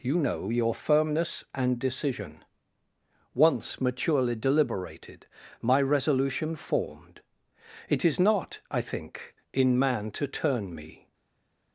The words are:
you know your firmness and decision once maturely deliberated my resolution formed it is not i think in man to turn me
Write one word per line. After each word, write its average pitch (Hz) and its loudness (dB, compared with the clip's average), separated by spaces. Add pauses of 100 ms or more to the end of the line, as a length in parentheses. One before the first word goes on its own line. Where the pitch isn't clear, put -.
you 139 0
know 98 0
your 117 2
firmness 156 0 (100)
and 127 0
decision 120 -4 (920)
once 135 2
maturely 127 2
deliberated 113 -2 (340)
my 127 4
resolution 139 0
formed 85 -4 (680)
it 139 0
is 156 2
not 190 2 (100)
i 131 0
think - -10 (180)
in 131 4
man 123 0
to 143 -4
turn 120 -2
me 78 -14 (680)